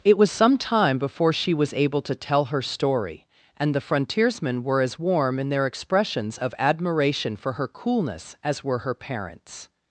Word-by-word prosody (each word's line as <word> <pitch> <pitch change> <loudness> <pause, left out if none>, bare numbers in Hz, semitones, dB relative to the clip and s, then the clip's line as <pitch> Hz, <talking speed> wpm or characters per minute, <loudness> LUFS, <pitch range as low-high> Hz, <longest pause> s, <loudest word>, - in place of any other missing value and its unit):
It 210 0 +7
was 210 -1 +6
some 230 +5 +5
time 210 - +3
before 155 +5 +1
she 170 +3 0
was 150 -3 0
able 145 +1 +1
to 135 - -4
tell 145 +1 +1
her 135 0 -3
story, 135 +1 -2 0.3
and 145 0 0
the 140 - +1
frontiersmen 150 - 0
were 135 0 +1
as 130 -2 -1
warm 160 -7 +1
in 135 +1 -3
their 135 -1 +1
expressions 125 - -1
of 130 0 -4
admiration 150 -5 +1
for 130 +7 -5
her 135 0 -4
coolness 185 - -4
as 145 -2 -3
were 130 -3 -1
her 125 0 -4
parents. 105 -9 -10
140 Hz, 180 wpm, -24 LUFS, 130-165 Hz, 0.3 s, It